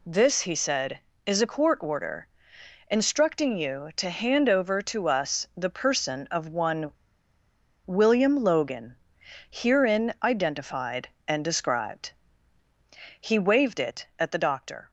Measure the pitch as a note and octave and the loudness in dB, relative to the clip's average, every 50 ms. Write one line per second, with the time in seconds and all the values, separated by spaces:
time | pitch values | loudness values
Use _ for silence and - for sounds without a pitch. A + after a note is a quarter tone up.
0 | _ E3+ D#3+ F#3+ A#3 C#4+ C4+ - - F#3 D#3+ - - D#3 C#3+ C3+ C3 C3+ C#3 - | _ -2 2 4 4 4 4 0 -2 -4 -4 -4 -2 -2 -2 -2 -4 -6 -8 -12
1 | _ _ _ _ _ - G3+ G3+ A#3 A3 - C4+ D4+ E4 D#4 - F3 D3+ D3+ C#3+ | _ _ _ _ _ -2 0 0 0 0 0 0 2 2 2 0 -2 -6 -6 -4
2 | - D#2+ D2+ - E3+ _ _ _ _ _ - - - - - - - _ - A3 | -6 -8 -8 -10 -14 _ _ _ _ _ -20 -20 -20 -20 -20 -20 -6 _ 0 0
3 | G#3 - - - D4+ D#4+ - - D4+ C4+ A3 F3+ D#3 C3+ C3+ C#3 C#3+ D#3 - - | 0 0 2 2 2 2 2 0 -2 0 0 -2 -4 -4 -4 -6 -10 -10 -8 -6
4 | G3 G3+ F3 F#3 G#3+ A#3+ C4+ D4 D4 B3 G3 F#3+ F3+ F#3 G3 G3 G3+ - - A3 | -6 -6 -6 -4 0 2 2 4 4 4 4 2 2 0 -2 -4 -4 -4 -6 -2
5 | F3+ D#3 C3+ C3 C#3+ - - - - _ _ F#3 F3+ F#3 _ - - C4 C4 - | 0 2 2 0 0 -2 -4 -6 -6 _ _ -6 -6 -6 _ 0 0 0 0 0
6 | - - C3 C3+ D3 - - E3+ D#3+ D#3+ D#3 E3+ E3 D#3+ D#3+ D#3+ D#3 D3 _ _ | -2 -4 -6 -8 -8 -6 -6 -6 -6 -4 -4 -2 0 0 0 -2 -4 -6 _ _
7 | _ _ _ _ _ _ _ _ _ _ _ _ _ _ _ _ _ - F3+ F#3+ | _ _ _ _ _ _ _ _ _ _ _ _ _ _ _ _ _ -4 2 4
8 | G#3+ A3 A#3+ B3 C4+ C#4 C#4+ C#4+ A#3 F#3+ E3+ D#3+ D3+ C#3 C3 A#2 A#2 A#2+ B2 _ | 6 6 6 6 6 4 4 4 4 4 4 4 2 0 -4 -10 -12 -16 -18 _
9 | _ _ _ _ _ - - - - _ - - - A#3+ C4 C#4+ C4+ A3+ G#3+ G#3+ | _ _ _ _ _ -20 -20 -20 -20 _ -14 -2 0 2 4 4 4 4 2 2
10 | A3+ A#3 - _ - A#3+ C4 G3+ F#3 D#3 D3 D3 C#3 - - C3+ B2+ A#2+ B2 B2+ | 0 -2 -2 _ 0 0 0 2 0 -2 -2 -4 -8 -6 -6 -6 -6 -4 -6 -8
11 | - - _ _ _ - D#3 D3+ D3 E3 E3 - - D3 B2 A#2+ A2 G2 G2 _ | -8 -10 _ _ _ -2 -2 0 0 -2 -4 -2 0 0 -2 -2 -2 -6 -12 _
12 | - - _ _ _ _ _ _ _ _ _ _ _ _ _ _ _ _ - - | -16 -18 _ _ _ _ _ _ _ _ _ _ _ _ _ _ _ _ -20 -20
13 | - - - _ - - A3+ G#3+ F#3 G3 G#3 C4 C#4+ A#3+ - - B2+ A#2 - - | -20 -20 -20 _ -4 0 0 2 4 4 4 4 4 2 0 -4 -6 -6 -6 -12
14 | - _ _ - D#3+ - - E3+ E3+ D3+ C3+ C3 _ - - - - _ | -18 _ _ -4 -4 -2 -2 -2 0 -2 -2 -4 _ -14 -16 -16 -16 _